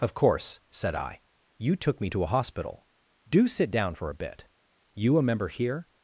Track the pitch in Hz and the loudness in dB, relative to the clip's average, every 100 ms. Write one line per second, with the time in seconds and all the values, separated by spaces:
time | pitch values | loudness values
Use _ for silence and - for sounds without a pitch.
0 | 120 - 135 78 - - _ - - 76 | -4 2 2 4 -2 -4 _ -2 0 -2
1 | 67 - _ _ _ _ 113 185 - - | -6 -10 _ _ _ _ -2 0 -2 -2
2 | 98 95 82 123 127 - - - _ _ | -2 -2 0 0 -2 -6 -8 -10 _ _
3 | _ _ - 156 247 - 143 113 95 82 | _ _ 2 4 4 2 0 0 -2 -4
4 | 78 73 78 - - _ _ _ _ 104 | -8 -8 -10 -12 -20 _ _ _ _ -2
5 | 113 156 127 113 92 - 120 147 - _ | 2 4 2 0 -4 -2 -4 -4 -10 _